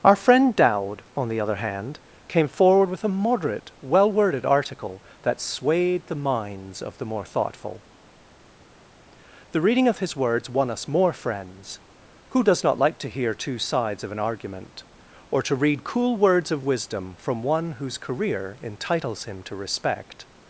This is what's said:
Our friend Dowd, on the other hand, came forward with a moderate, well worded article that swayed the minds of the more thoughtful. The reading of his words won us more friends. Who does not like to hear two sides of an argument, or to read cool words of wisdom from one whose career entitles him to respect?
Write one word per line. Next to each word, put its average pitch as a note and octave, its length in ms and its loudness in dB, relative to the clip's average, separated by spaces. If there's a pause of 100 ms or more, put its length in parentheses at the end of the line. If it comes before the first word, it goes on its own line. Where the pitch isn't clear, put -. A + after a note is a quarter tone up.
Our G3+ 120 10
friend B3+ 400 4
Dowd, G#2 480 2 (120)
on C3 120 -2
the A2+ 120 -2
other G#2 180 -2
hand, G#2 420 -6 (280)
came D#3+ 200 2
forward F#3+ 420 6
with F3+ 140 -8
a G#3+ 60 0
moderate, F#3+ 640 -2 (100)
well F#3 300 4
worded F3+ 360 0
article B2+ 560 0 (180)
that A#2+ 180 -2
swayed F3 680 -2
the E3 80 -6
minds G#2 640 -4
of - 160 -10
the B2+ 80 -6
more A2 200 -6
thoughtful. - 580 -6 (1700)
The E3 80 0
reading A#3+ 300 4
of G#3 100 0
his - 160 -4
words A#2 340 0
won B2+ 200 0
us A2 180 -6
more E3+ 240 2
friends. G2 680 -8 (500)
Who B3+ 120 2
does G3 220 4
not D3 160 2
like C#3+ 200 2
to C#3 100 -6
hear A#2 240 -2
two B2 260 -6
sides A2 440 -2
of G2+ 100 -8
an G#2+ 60 -6
argument, G#2 640 -8 (460)
or C3+ 140 2
to - 120 0
read C#3 280 0
cool A#3+ 320 0
words F#3 360 4
of C#3+ 120 -2
wisdom G#2+ 540 -4
from A#2 260 -4
one D#3+ 380 -2
whose C3+ 180 -8
career A#2+ 640 -6
entitles A#2+ 640 -6
him F#2+ 200 -10
to G#2+ 120 -10
respect? - 680 -6 (240)